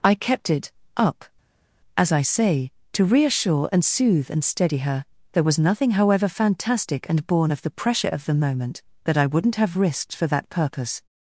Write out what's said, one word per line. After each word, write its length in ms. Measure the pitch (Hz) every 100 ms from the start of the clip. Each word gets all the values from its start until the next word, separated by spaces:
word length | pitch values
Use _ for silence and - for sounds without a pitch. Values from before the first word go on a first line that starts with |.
I 120 | 196
kept 340 | 202 - 254 -
it 220 | 147 - _ - -
up, 280 | 175 - - _ _ _ _ _ _ -
as 160 | 180
I 100 | 151
say, 480 | 139 - 220 143 131 _ -
to 120 | -
reassure 640 | 185 262 294 - 196 151 147
and 120 | 180
soothe 460 | - - 254 165 135
and 120 | 160
steady 360 | - - 175 143
her; 260 | 139 135 - - -
there 100 | 175
was 160 | 156 151
nothing, 340 | 160 214 262
however 360 | 202 202 196 196
fantastic 800 | - 214 185 220 247 - 139 -
and 180 | 160 -
born 240 | 170 160
of 120 | 151
the 80 | 151
pressure 380 | - 240 240 185
of 160 | 156
the 100 | 143
moment, 480 | 147 147 127 123 - - -
that 120 | - 151
I 100 | 139
wouldn't 300 | 151 220 220
have 200 | 208 175
risked 380 | 190 135 -
for 120 | - 156
that 200 | 143 -
purpose. 540 | 180 151 - 123 - _ _